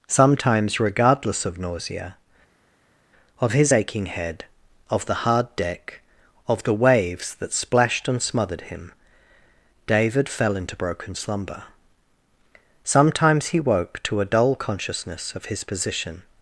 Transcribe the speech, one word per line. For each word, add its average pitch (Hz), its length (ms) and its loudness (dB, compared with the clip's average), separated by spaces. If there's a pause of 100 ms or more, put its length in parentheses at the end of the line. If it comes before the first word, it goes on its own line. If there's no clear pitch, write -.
Sometimes, 127 720 4
regardless 120 640 2
of 87 120 -6
nausea, 90 600 -8 (1200)
of 117 120 0
his 143 200 4
aching 104 360 2
head, 85 380 -8 (440)
of - 160 0
the - 200 -4
hard 120 320 0
deck, - 460 -6 (460)
of 113 160 -2
the 117 100 0
waves 104 640 2
that - 180 -8
splashed - 540 2
and 127 140 -2
smothered 95 400 -2
him, 85 300 -14 (920)
David 113 420 2
fell 104 280 0
into 92 200 -6
broken 90 420 -6
slumber. 101 480 -6 (1200)
Sometimes 156 640 4
he 170 120 -2
woke 113 440 -2
to 104 180 -2
a 101 40 0
dull 117 300 2
consciousness - 800 -8
of - 100 -12
his - 180 -6
position. 90 600 -6 (180)